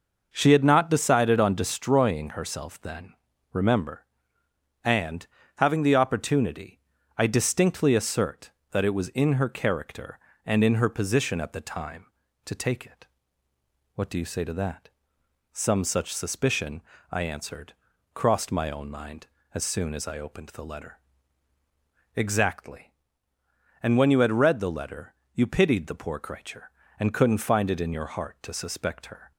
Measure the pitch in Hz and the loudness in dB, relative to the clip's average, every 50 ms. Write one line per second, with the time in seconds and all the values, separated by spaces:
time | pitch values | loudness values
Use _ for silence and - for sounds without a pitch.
0 | _ _ _ _ _ _ _ - - 143 143 143 135 143 147 160 165 160 165 147 | _ _ _ _ _ _ _ 4 6 8 8 8 8 6 6 6 6 2 0 0
1 | - - 131 120 120 113 117 113 110 101 95 85 - - - - - 120 135 139 | 4 4 4 4 4 4 4 4 4 2 2 0 -2 -4 -4 -6 0 2 4 4
2 | 131 110 85 76 76 76 - 85 78 - - - 73 80 - - - 92 80 80 | 4 2 0 -2 -6 -8 -8 -10 -8 -8 -8 -10 -10 -14 -16 -14 -12 -12 -12 -12
3 | 90 - _ _ _ _ _ _ _ _ - 92 95 110 123 110 82 71 73 - | -14 -18 _ _ _ _ _ _ _ _ -4 0 2 4 2 2 0 -4 -10 -16
4 | _ _ _ _ _ _ _ _ _ _ _ _ _ _ _ _ - 117 117 107 | _ _ _ _ _ _ _ _ _ _ _ _ _ _ _ _ -2 0 0 0
5 | 87 78 82 87 - _ _ _ _ _ _ - 135 147 151 160 151 143 139 131 | 0 -4 -8 -10 -12 _ _ _ _ _ _ 0 2 2 2 2 2 4 4 4
6 | 131 - 131 110 - - 143 143 120 82 - - 92 - _ _ _ _ _ _ | 4 2 -2 -6 -2 0 0 0 0 -2 -4 -10 -16 -18 _ _ _ _ _ _
7 | _ _ _ - 113 113 107 120 - - - - 185 185 - - - 143 123 110 | _ _ _ 0 0 2 2 2 0 2 2 2 2 2 2 2 2 4 4 4
8 | - - - 123 101 73 - _ - - _ _ _ _ - 98 95 101 101 98 | 2 0 -2 -2 -2 -2 -4 _ -20 -20 _ _ _ _ -2 0 0 2 0 0
9 | 90 82 _ 127 139 151 143 131 139 123 _ - - 110 90 76 73 - - - | -4 -4 _ 0 0 2 2 0 0 -2 _ -2 0 0 0 -2 -6 -12 -14 -14
10 | - - - _ _ _ _ _ _ - 107 107 107 113 117 113 120 107 - - | -14 -14 -16 _ _ _ _ _ _ 0 2 4 4 4 4 4 2 0 0 -2
11 | 104 92 110 139 - - 95 85 76 - - - - - - 90 78 76 82 85 | -2 0 0 0 0 0 -4 -4 -6 -6 -10 -12 -12 -8 -10 -8 -8 -8 -12 -16
12 | - _ _ _ _ _ _ _ _ - - - - 131 123 - - - - _ | -20 _ _ _ _ _ _ _ _ -12 -10 -4 -2 -4 -4 -4 -8 -20 -20 _
13 | - _ _ _ _ _ _ _ _ _ _ _ _ _ _ _ _ _ _ - | -20 _ _ _ _ _ _ _ _ _ _ _ _ _ _ _ _ _ _ -8
14 | 101 - - 87 85 - - 90 85 80 82 90 98 95 82 - _ - _ _ | -6 -4 -4 -6 -6 -4 -6 -6 -6 -4 -4 -4 -4 -6 -6 -10 _ -20 _ _
15 | _ _ _ _ _ _ _ _ _ _ _ - - - 104 98 90 - - 90 | _ _ _ _ _ _ _ _ _ _ _ -4 0 2 2 2 0 0 -2 -2
16 | - - - - - - - _ - 131 - - 80 76 76 82 _ _ - - | -4 -4 -8 -8 -8 -8 -4 _ 0 0 0 -2 -6 -8 -10 -12 _ _ -20 -20
17 | _ _ - 90 87 80 78 76 - - 76 76 76 - _ _ _ _ _ _ | _ _ -6 -4 -4 -4 -6 -8 -10 -12 -14 -14 -16 -20 _ _ _ _ _ _
18 | _ _ _ - - 117 110 98 - - 95 87 78 76 71 73 71 71 73 71 | _ _ _ 0 2 2 2 2 0 -4 -2 -2 -2 -4 -6 -8 -10 -12 -12 -12
19 | 73 73 76 76 - _ _ _ _ _ _ 82 - - - - 87 78 76 76 | -12 -14 -14 -16 -18 _ _ _ _ _ _ -6 -6 -4 -4 -4 -4 -4 -4 -6
20 | - 80 78 76 73 73 _ - 78 - - - 78 78 76 76 78 82 - _ | -8 -8 -10 -10 -12 -12 _ -16 -18 -16 -14 -14 -12 -12 -12 -12 -14 -16 -20 _
21 | _ _ _ _ _ _ _ _ _ _ _ _ _ _ _ _ _ _ _ _ | _ _ _ _ _ _ _ _ _ _ _ _ _ _ _ _ _ _ _ _
22 | _ _ _ - 110 101 104 107 107 95 - - _ - 69 - - _ _ _ | _ _ _ -4 -2 0 2 2 2 0 0 -6 _ -18 -18 -18 -20 _ _ _
23 | _ _ _ _ _ _ _ _ _ _ _ _ _ _ _ _ - 120 117 123 | _ _ _ _ _ _ _ _ _ _ _ _ _ _ _ _ 0 2 4 4
24 | 135 143 139 131 120 113 110 117 135 160 170 113 98 90 82 73 69 65 69 73 | 6 6 6 4 4 4 4 4 4 4 4 2 -4 -4 -4 -6 -8 -10 -12 -16
25 | 78 - _ _ _ _ _ - 123 113 - - 190 165 127 95 78 - 73 - | -16 -18 _ _ _ _ _ 0 0 0 4 2 4 4 4 0 0 -6 -12 -10
26 | - - 76 73 - - 80 - _ - - - - - _ _ _ _ _ - | -8 -8 -8 -8 -10 -12 -14 -14 _ -18 -18 -18 -20 -20 _ _ _ _ _ -2
27 | 107 104 - - 131 120 110 101 - - 117 107 101 92 95 85 87 85 82 78 | -2 -2 4 4 4 4 4 0 2 2 2 2 2 0 -2 -2 -2 -4 -4 -6
28 | 78 - - - 78 71 - _ - - 76 - - 87 - - - 87 - - | -8 -8 -8 -8 -8 -8 -12 _ -16 -12 -10 -10 -10 -10 -10 -6 -6 -6 -6 -6
29 | - - - - - - _ | -18 -20 -20 -20 -20 -20 _